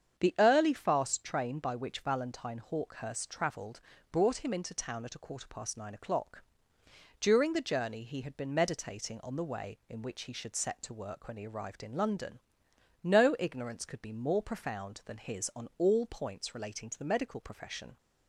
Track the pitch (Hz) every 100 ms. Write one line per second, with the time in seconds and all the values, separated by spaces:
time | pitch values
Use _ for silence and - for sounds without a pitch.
0 | _ _ 185 - 220 285 320 262 - 147
1 | 135 - - 151 123 147 135 123 127 -
2 | 143 135 123 - 120 117 - 160 - -
3 | 113 110 - - 156 - 104 - - -
4 | _ 165 208 254 285 185 180 - - 117
5 | 120 - - - - - 113 - 104 104
6 | - 165 - - _ _ _ _ _ -
7 | - _ 202 226 302 320 254 139 113 110
8 | 117 143 135 - 139 143 170 170 - 101
9 | - 110 123 139 170 110 101 107 _ 113
10 | 123 - - 120 113 - - - - 110
11 | 101 90 - 110 107 110 98 - 107 139
12 | 214 202 - - _ _ _ _ _ _
13 | 170 202 254 302 175 127 120 110 - 131
14 | 110 110 127 196 - 226 143 104 98 107
15 | - 110 - 101 - 120 120 - 180 220
16 | 233 - 127 98 - 120 107 - 113 -
17 | 143 233 262 123 - - - - - -
18 | _ _